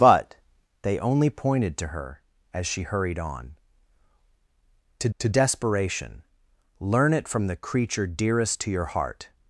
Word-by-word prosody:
But, -, -, +8 dB, 0.4 s
they 100 Hz, 0 st, 0 dB
only 140 Hz, +6 st, +3 dB
pointed 130 Hz, -, 0 dB
to -, -, -4 dB
her, 70 Hz, -1 st, -10 dB, 0.3 s
as 90 Hz, 0 st, -3 dB
she 90 Hz, +2 st, -1 dB
hurried 90 Hz, -1 st, -2 dB
on; 75 Hz, -4 st, -8 dB, 1.4 s
"To 120 Hz, -, 0 dB
to 115 Hz, -, 0 dB
desperation! 110 Hz, -6 st, +1 dB, 0.5 s
Learn 125 Hz, +11 st, +4 dB
it 150 Hz, -, -1 dB
from 110 Hz, -4 st, -1 dB
the 90 Hz, -2 st, -3 dB
creature 110 Hz, -4 st, -1 dB
dearest 110 Hz, +5 st, +1 dB
to 105 Hz, -, -2 dB
your 90 Hz, -2 st, -1 dB
heart!" -, -, -5 dB
100 Hz, 140 wpm, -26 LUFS, 90-120 Hz, 1.4 s, But